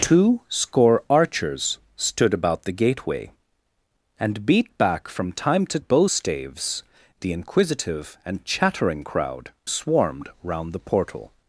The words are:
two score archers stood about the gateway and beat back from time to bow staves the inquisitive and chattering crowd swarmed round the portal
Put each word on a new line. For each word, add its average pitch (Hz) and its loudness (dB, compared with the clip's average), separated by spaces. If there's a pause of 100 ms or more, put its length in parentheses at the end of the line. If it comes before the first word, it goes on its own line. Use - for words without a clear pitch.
two 202 4
score - 4
archers 139 0 (160)
stood - 0
about 85 -2
the 98 -6
gateway 90 -2 (880)
and 107 -4
beat 208 2
back 90 0
from 92 -6
time 175 0
to - -6
bow 151 2
staves - -6 (360)
the 90 -4
inquisitive 87 -2
and 98 -8
chattering 92 -2
crowd 65 -6 (140)
swarmed 90 0 (140)
round 82 -6
the 92 -8
portal 87 -2 (160)